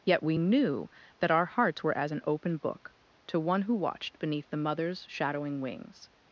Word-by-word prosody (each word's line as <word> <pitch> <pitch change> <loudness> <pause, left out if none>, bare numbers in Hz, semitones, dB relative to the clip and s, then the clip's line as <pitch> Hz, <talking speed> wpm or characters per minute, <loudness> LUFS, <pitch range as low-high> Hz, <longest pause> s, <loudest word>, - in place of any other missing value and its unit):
Yet 175 -4 +4
we 160 +1 +2
knew 205 - +3 0.3
that 175 - +2
our 165 +2 +6
hearts 235 -7 +2
were 155 - +2
as 145 +1 -1
an - - -4
open 155 +3 0
book 155 - -6 0.3
to 170 - 0
One 180 +4 +2
who 240 +5 +1
watched 195 -8 -3
beneath 150 -2 -3
the - - -6
Mother's 165 +4 -2
shadowing 145 0 -2
wings. 130 -2 -9
160 Hz, 190 wpm, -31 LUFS, 150-180 Hz, 0.3 s, our